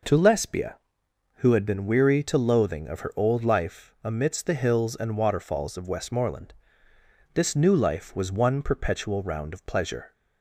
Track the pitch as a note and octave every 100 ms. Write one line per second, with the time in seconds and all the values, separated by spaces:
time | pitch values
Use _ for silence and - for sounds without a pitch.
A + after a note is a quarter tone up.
0 | - D3 F#3+ A3 - - A#1+ - _ _
1 | _ _ _ _ B2+ A2+ G2+ G2 G2 A#2
2 | C#3 C#3+ D3 C#3+ A#2+ A#2+ G#2 D#2 D2+ -
3 | - - G#2+ A#2+ A#2 G#2 E2+ - - _
4 | A2+ A2+ D3 - - D3+ B2 A#2 A2+ -
5 | A2 G#2+ G#2+ F#2+ - D2 C#2+ - F2+ F2
6 | - A#2+ A#2+ C#2 - - _ _ _ _
7 | _ _ _ - E3+ D3 E3+ F#3+ F#2+ D#2+
8 | - - F#2 G2 B2 C#3 - C#3 - F#2+
9 | - G2+ F#2 D#2 D2+ - - G#2 D#2+ A#1+
10 | - _ _ _